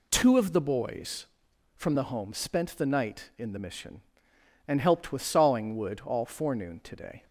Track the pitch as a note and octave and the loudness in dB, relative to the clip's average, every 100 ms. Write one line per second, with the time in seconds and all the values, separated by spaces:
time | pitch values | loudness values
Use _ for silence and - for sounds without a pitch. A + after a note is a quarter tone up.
0 | _ - B3+ B3+ G3 E3+ C#3+ C3 G#2+ - | _ 4 6 6 6 2 2 0 -2 -8
1 | - - - _ _ _ _ _ - C#3+ | -10 -12 -14 _ _ _ _ _ 0 0
2 | B2 B2 G2+ - - F3 E3+ - C#3+ C#3 | 0 -6 -6 -8 -4 -2 -2 -2 0 0
3 | A2 - - - A#2 G2+ F#2 - - G#2+ | -2 -6 -18 -12 -8 -8 -8 -10 -16 -18
4 | _ _ _ _ _ _ - C#3+ F3 E3+ | _ _ _ _ _ _ -2 2 4 2
5 | - C3+ - E3 D3+ A#2+ A2 A2 G2 G2+ | 0 -6 0 4 6 4 -2 -4 -6 -6
6 | - A#2+ A#2 - D3+ A#2+ F2 E2 - - | -4 -4 -4 -4 -4 -4 -6 -12 -16 -14
7 | - A2 _ | -14 -16 _